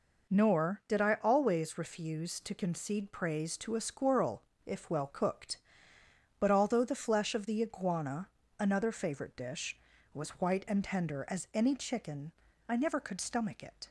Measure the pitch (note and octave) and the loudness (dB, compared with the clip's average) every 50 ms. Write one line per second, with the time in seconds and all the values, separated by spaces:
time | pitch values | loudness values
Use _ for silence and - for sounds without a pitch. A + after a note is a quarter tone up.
0 | _ _ _ _ _ _ F#3+ G3 G#3+ A3 F#3+ D#3+ D#3 E3+ G3+ - _ - G#3+ G3+ | _ _ _ _ _ _ 4 6 6 6 6 4 2 0 -2 -6 _ 0 2 2
1 | G#3 G#3 - - - G#3+ B3 D4 C#4+ A3+ F3 E3 D#3+ - - - D#3 - - - | 4 2 2 2 4 4 6 6 6 4 2 2 0 -4 -4 -8 -8 -8 -8 -8
2 | E3 D#3+ D#3 D#3 E3 F3 - - - - G3 - - F3 E3 - - - G#3 G#3+ | -6 -4 -4 -4 -4 -6 -8 -10 -8 -8 -6 -2 -2 -2 -2 -4 -4 -4 -2 -4
3 | G3+ - - - F3+ E3 D#3 D#3 D#3 E3 - - - - A3 A3+ - - - - | -4 -6 -6 -4 -2 -2 -2 -2 -4 -4 -6 -8 -6 -4 -4 -4 -4 -6 -6 0
4 | C4+ C4 C4+ A#3+ F3 B2 G2+ - _ _ _ _ _ - G3 F#3+ - - F3 D3 | 2 4 4 4 4 2 0 -6 _ _ _ _ _ -6 -6 -6 -4 -2 -2 -2
5 | C#3 C#3 - - A3 F#3+ - - - - - - _ _ - - - - - - | -2 -2 -2 0 0 0 0 -4 -12 -14 -14 -14 _ _ -20 -20 -20 -20 -20 -20
6 | - - _ _ _ _ _ _ G3+ G3 G3+ G3 G#3 G3+ A#3+ A#3 B3 - C#4+ - | -20 -20 _ _ _ _ _ _ 4 4 6 6 6 4 4 2 2 2 -2 -4
7 | - - A3 G#3 G#3 - - A#3 G3 A3+ G#3+ G#3+ A3+ A3 - F#3 F#3 F3+ E3+ E3 | 0 0 2 2 2 0 -2 -4 -2 -2 -2 -2 -2 -2 -4 -2 0 0 0 0
8 | D3+ C3+ C3+ D3+ F#3+ - _ _ _ _ _ - G#3 G3 G3 G3 G#3+ A3+ - - | -2 -4 -4 -6 -8 -12 _ _ _ _ _ 0 2 2 2 2 2 0 -2 -2
9 | - E3+ C#3+ - D3+ - _ - B2+ B2 C3 - - - - _ _ _ _ _ | -4 -4 -2 -4 -8 -10 _ -10 -8 -8 -6 -8 -8 -10 -10 _ _ _ _ _
10 | _ _ _ C3 D#3 - - - F#3 F3+ F#3 F#3+ - - G#3 G3+ G3 - G3 F#3+ | _ _ _ -8 -8 -8 -4 -2 0 0 0 0 0 0 0 0 0 0 -2 0
11 | F3 D3+ D3 C#3 - - G3 F3 - _ - G#3+ A3+ C4 C#4+ - - - C4 G#3+ | 0 0 -2 -4 -4 -4 -6 -6 -6 _ 0 2 2 2 2 0 -2 -4 -4 -4
12 | - - D3 C#3+ C#3+ D#3+ _ _ _ _ _ _ _ - A#3 A#3 C#4+ E4 E4 C#4 | -4 -8 -10 -8 -10 -12 _ _ _ _ _ _ _ -2 0 0 0 0 0 -2
13 | - - F#3+ F3+ - - - A#3+ A3+ F#3 - - - - _ _ - - | -4 -6 -8 -8 -8 -4 -2 -2 -2 -2 -6 -8 -14 -16 _ _ -18 -18